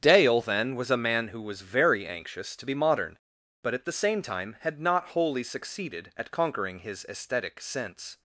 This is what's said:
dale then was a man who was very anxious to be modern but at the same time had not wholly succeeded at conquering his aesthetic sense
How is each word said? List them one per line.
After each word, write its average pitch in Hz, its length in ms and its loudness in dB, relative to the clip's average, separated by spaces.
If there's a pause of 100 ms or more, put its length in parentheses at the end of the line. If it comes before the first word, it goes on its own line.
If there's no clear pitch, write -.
dale 139 400 8
then 113 340 0
was 123 140 -4
a 127 80 4
man 117 320 0
who 113 120 -10
was 101 200 -8
very 107 460 2
anxious 85 480 -10
to - 100 -16
be 135 80 -2
modern 135 440 2 (440)
but 123 140 -2
at 127 100 -8
the 165 60 -4
same 208 300 0
time 101 400 -6
had 156 180 -4
not 175 300 0
wholly 151 340 0
succeeded 120 760 -10
at - 140 -8
conquering 101 480 -2
his 98 280 -10
aesthetic 104 540 -6
sense - 560 -10 (240)